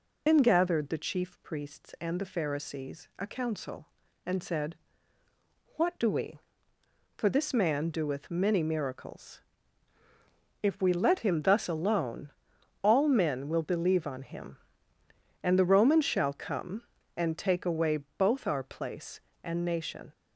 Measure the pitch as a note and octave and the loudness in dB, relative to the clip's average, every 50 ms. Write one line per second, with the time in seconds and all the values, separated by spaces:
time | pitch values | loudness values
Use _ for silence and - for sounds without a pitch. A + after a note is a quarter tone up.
0 | _ _ _ _ _ D#4 D#4+ D#4 A#3+ A#3 F#3+ F3 F#3 F3 E3+ D3+ D3 - E3 D#3 | _ _ _ _ _ 4 6 6 6 6 6 6 4 4 2 -2 0 -2 -4 -4
1 | - - - F#3 F3+ - - _ _ - D#3+ D3 D3 C#3+ - - _ - - _ | -4 -4 -2 -2 -4 -4 -8 _ _ -8 -6 -6 -6 -8 -12 -20 _ -20 -14 _
2 | - E3+ F3 F3+ G3 F3 - F3 D#3 D3 C#3+ C#3+ - - - C#3 C3 C#3 D#3+ - | -6 -4 -4 -4 -4 -4 -4 -4 -2 -2 -4 -4 -6 -8 -8 -8 -8 -8 -10 -14
3 | - _ _ - G3+ G#3 - - B3+ A#3+ G#3+ - - - G2 - D#3 _ _ _ | -16 _ _ -12 -12 -10 -6 -6 -4 -4 -4 -6 -6 -10 -10 -12 -14 _ _ _
4 | _ _ _ _ _ F#3+ F3+ F#3+ - - F3 D3+ D3 D#3 - _ _ _ _ _ | _ _ _ _ _ -4 -4 -4 -4 -4 -4 -2 -2 -4 -8 _ _ _ _ _
5 | _ _ _ _ _ _ _ _ _ _ _ _ _ _ _ - E4 F4 - _ | _ _ _ _ _ _ _ _ _ _ _ _ _ _ _ -2 -2 -2 0 _
6 | - A3 E3 C3+ - - - - _ _ _ _ _ _ _ _ _ _ _ _ | 0 0 2 0 -2 -4 -10 -18 _ _ _ _ _ _ _ _ _ _ _ _
7 | _ _ _ - - G3+ F3 - - - - A#3 - E3 D3 C#3+ D#3 E3+ D3+ E3 | _ _ _ -2 -2 2 2 0 -2 0 0 0 2 2 2 0 -2 -2 -2 -2
8 | D#3 D3 C#3+ C#3 - - E3+ F3 F#3+ G#3 A3 F3+ D#3 D#3+ D#3+ D#3 D3 C3 B2+ - | -2 -2 -2 -4 -6 -6 -2 0 0 2 2 2 0 0 -2 -2 -2 -4 -6 -8
9 | - - - - - - - - _ _ _ _ _ _ _ _ _ _ _ _ | -12 -14 -14 -14 -18 -20 -20 -20 _ _ _ _ _ _ _ _ _ _ _ _
10 | _ _ _ _ _ _ _ _ _ _ _ _ - G3+ F#3+ _ F#3+ F#3 F3 F3 | _ _ _ _ _ _ _ _ _ _ _ _ -2 -2 0 _ 2 2 2 4
11 | G3 C#4 F#4 - - G#3 F3 D#3 D3+ - G3 A3+ - - E3 D#3 E3 G3+ A3 F#3 | 2 2 2 2 2 0 0 2 4 4 4 4 2 -4 -4 -2 0 0 0 0
12 | C#3 A#2+ A#2 B2 C#3 D3 _ _ _ _ _ _ _ _ _ _ - G#3 A3+ C4+ | 0 -2 -6 -8 -12 -14 _ _ _ _ _ _ _ _ _ _ 2 4 4 4
13 | D4+ D4+ C4+ A3 F3 D#3 C3 B2+ C#3 D3 D#3+ E3 D#3 - F3 E3+ E3+ F3+ F#3+ F3 | 4 4 4 4 2 2 0 -2 -4 -2 -2 -2 0 0 -2 0 2 2 2 2
14 | D#3+ D3+ C3 C3+ C3 - D#3+ C#3+ - - C#3 _ _ _ _ _ _ _ _ _ | 0 -2 -8 -8 -12 -12 -12 -12 -12 -12 -16 _ _ _ _ _ _ _ _ _
15 | _ _ - _ _ _ _ _ - F3+ F#3 F#3 F#3 E3+ F#3+ G3 A3+ C4+ D#4 D#4+ | _ _ -20 _ _ _ _ _ 0 2 4 4 4 6 6 6 6 6 6 4
16 | - - - G3+ D3+ C#3+ C#3+ - - - D#3 B2+ - - F3+ A3+ - _ _ _ | 2 2 0 0 0 0 -2 -6 -8 -6 -6 -6 -6 -8 -12 -12 -14 _ _ _
17 | _ _ _ - E3+ E3 D#3+ - - G3 F3+ F3 - F#3 E3 D#3+ E3 D#3 D#3 D3+ | _ _ _ -2 -2 -2 -2 -2 -2 -2 -2 0 0 -4 -2 0 0 0 0 -2
18 | D3 _ _ _ F#3+ G3 C4 C4+ - F#3+ D3+ C3+ C3 _ - - C#3+ B2 A2 D3+ | -4 _ _ _ 2 2 2 0 -2 -4 -4 -4 -6 _ -8 -8 -6 -6 -6 -10
19 | - - - - _ _ _ _ - D#3+ E3+ F3 F3 F3 E3+ E3 D#3+ - - - | -12 -16 -18 -20 _ _ _ _ -8 -6 -4 -2 -2 -2 -2 -4 -4 -8 -10 -12
20 | - C#3+ _ _ _ _ _ | -14 -14 _ _ _ _ _